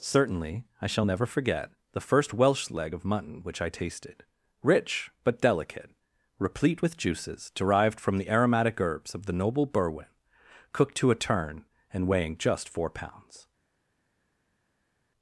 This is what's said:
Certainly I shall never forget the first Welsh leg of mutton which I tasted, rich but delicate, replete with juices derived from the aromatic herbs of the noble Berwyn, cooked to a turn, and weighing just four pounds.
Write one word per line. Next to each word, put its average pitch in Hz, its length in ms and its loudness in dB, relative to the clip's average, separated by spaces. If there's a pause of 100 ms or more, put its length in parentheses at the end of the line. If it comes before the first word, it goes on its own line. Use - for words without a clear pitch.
Certainly 95 600 0 (160)
I 98 60 -4
shall 107 180 0
never 101 240 2
forget 104 440 -2 (200)
the - 80 -6
first - 340 2
Welsh 131 380 2
leg 80 240 -4
of 85 100 -8
mutton 90 380 -4
which 87 220 -8
I 85 80 -2
tasted, - 540 -10 (380)
rich - 460 0 (140)
but 120 180 0
delicate, 95 480 0 (480)
replete - 460 2
with 165 160 0
juices - 580 -4
derived 101 460 4
from 98 160 0
the 95 120 -2
aromatic 117 520 2
herbs 80 340 -4
of 82 100 -12
the - 60 -6
noble 110 340 0
Berwyn, 85 440 -2 (640)
cooked - 240 0
to 131 140 4
a 113 40 4
turn, 82 500 -2 (280)
and 92 160 0
weighing 85 280 0
just 104 320 -2
four 82 200 -4
pounds. - 580 -14 (1800)